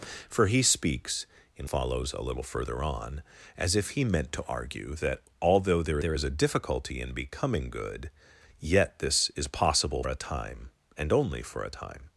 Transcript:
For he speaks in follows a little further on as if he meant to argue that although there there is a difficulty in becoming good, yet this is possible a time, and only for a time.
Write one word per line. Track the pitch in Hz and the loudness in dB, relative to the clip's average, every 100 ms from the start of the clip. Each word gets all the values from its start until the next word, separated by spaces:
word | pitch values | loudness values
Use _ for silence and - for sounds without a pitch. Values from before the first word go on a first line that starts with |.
| - - - | -12 -14 -4
For | - 98 | 2 4
he | 127 | 6
speaks | 123 - 82 65 - - - - _ | 4 4 2 -2 -4 -6 -8 -18 _
in | - 69 | -10 -4
follows | 67 64 64 65 | -2 0 -2 -2
a | - | -4
little | 60 64 | -4 -4
further | 60 60 58 60 | -4 -4 -4 -2
on | 73 60 57 71 - - - - | -2 -4 -6 -10 -12 -20 -20 -4
as | 92 | 2
if | 101 95 | 2 2
he | 147 | 0
meant | 123 85 65 | 2 2 0
to | - 69 | -6 -6
argue | 62 62 50 52 | -6 -6 -10 -8
that | 76 76 65 _ _ | -4 -2 -2 _ _
although | 85 98 95 85 | 6 6 6 2
there | 80 76 | 2 0
there | 82 | 0
is | 76 | 0
a | 71 | -2
difficulty | 69 147 135 - 64 - 64 | 2 2 2 -2 -4 -2 -8
in | 62 | -6
becoming | 64 64 - 139 85 60 | -8 -8 -4 -2 0 -2
good, | 57 50 50 - _ - - - - | -6 -8 -8 -12 _ -20 -20 -20 -10
yet | 78 95 - - | 4 4 4 0
this | 69 - - - | 0 2 0 -2
is | 71 | -4
possible | - 78 76 73 67 62 | 2 4 4 2 -2 -2
a | |
time, | 65 - 64 52 58 57 _ _ - | -4 -4 -6 -6 -10 -16 _ _ -6
and | 76 | 2
only | 123 120 62 | 4 4 -2
for | 57 - | -6 -6
a | 50 | -8
time. | - 50 50 - | -8 -12 -12 -16